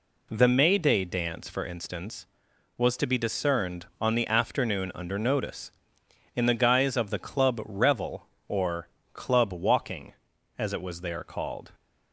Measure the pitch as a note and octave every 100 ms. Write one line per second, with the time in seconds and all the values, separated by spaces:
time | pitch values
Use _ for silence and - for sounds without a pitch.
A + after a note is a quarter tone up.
0 | _ _ _ A2 B2 B2 D#3+ G3 D#3 G#2+
1 | F2+ F2+ E2+ E2 - - E2+ F2 - F2
2 | G2 - - _ _ _ _ - B2 -
3 | C3 B2+ A#2 - C#3+ C3 F#2 F2 - _
4 | A2 A2+ - A2+ - - A#2+ G2 F#2 -
5 | F2 G2 A2+ C#3 D#2 - - _ _ _
6 | _ _ _ - A#2+ A#2 A#2+ B2+ C3+ B2
7 | G#2 G2+ - - C3+ A#2 A2 G2 C3 A#2+
8 | E2 F2+ - _ _ G2+ F2+ E2+ - _
9 | _ - - B2 A2 F2+ G2 B2 - E2
10 | - _ _ _ _ - G#2+ F#2+ F2+ E2+
11 | F2 E2 - - D2+ G#1+ G1+ - _ _
12 | _